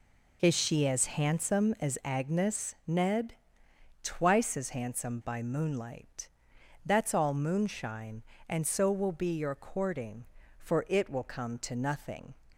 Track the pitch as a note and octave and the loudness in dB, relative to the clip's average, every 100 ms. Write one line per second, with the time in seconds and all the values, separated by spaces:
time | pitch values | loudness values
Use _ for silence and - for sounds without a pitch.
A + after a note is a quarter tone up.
0 | _ _ _ _ F3 D#3+ - D#3 C#3+ B2+ | _ _ _ _ 4 4 2 4 4 2
1 | - - D3 D#3+ - G3+ G#3+ A3 C#3+ C3 | 0 2 2 2 2 4 4 2 -2 -2
2 | C#3 C3 C3+ E3 G3+ - - - - E3+ | -2 -2 0 0 0 -2 -8 -10 -2 2
3 | F#3 A3 A#3 - _ _ - _ - - | 2 0 -2 -12 _ _ -20 _ -20 -12
4 | - - E3+ G#3+ A#3+ D3 B2+ B2+ B2 A#2+ | -12 2 6 6 4 -4 -4 -4 -4 -4
5 | B2 A#2+ A#2+ A#2+ A#2+ C#3 D#3 C3+ A#2 B2 | -6 -6 -6 -4 -4 -2 -2 -2 -6 -12
6 | - - - _ _ - - - D#3 G#3 | -16 -16 -16 _ _ -20 -20 -14 2 2
7 | - F#3+ D3+ C#3+ D3+ F#3+ G#3 - A#2+ A2 | 4 2 2 2 2 2 0 -2 -6 -6
8 | A2 A2 - - - E3 D#3 - G3 G3 | -8 -10 -14 -20 -4 -2 0 2 2 2
9 | G3 E3 F3+ E3 D3 C3+ - F#3+ F#3+ D3+ | -2 0 -2 0 -2 -4 -6 -2 -2 -2
10 | A2 A2 B2 - - - - D#3+ - F#3+ | -6 -10 -16 -20 -20 -20 0 0 4 2
11 | F#3+ C#3 B2 - A#2+ A#2+ - B2 C#3 D3 | 2 -2 -4 -6 -4 -6 -6 -2 -2 -2
12 | - F#2 - - - | -6 -12 -14 -20 -20